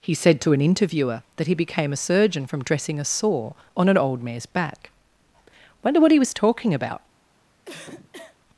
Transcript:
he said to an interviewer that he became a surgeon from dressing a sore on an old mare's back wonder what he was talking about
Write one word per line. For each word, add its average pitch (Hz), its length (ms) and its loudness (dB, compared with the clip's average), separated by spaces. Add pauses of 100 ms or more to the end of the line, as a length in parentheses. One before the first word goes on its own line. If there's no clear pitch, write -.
he 170 140 -2
said 160 260 4
to 160 120 2
an 139 80 4
interviewer 151 600 0 (160)
that 160 100 -4
he 180 60 0
became 160 400 -2
a 139 40 -6
surgeon 175 500 0
from 139 180 -8
dressing 151 360 -4
a 143 40 -6
sore 143 520 -2 (200)
on 185 140 4
an 196 80 4
old 131 260 0
mare's 120 220 -8
back - 460 -6 (920)
wonder 294 160 2
what 311 120 4
he 302 80 6
was 247 140 0
talking 214 400 0
about - 280 -6 (1600)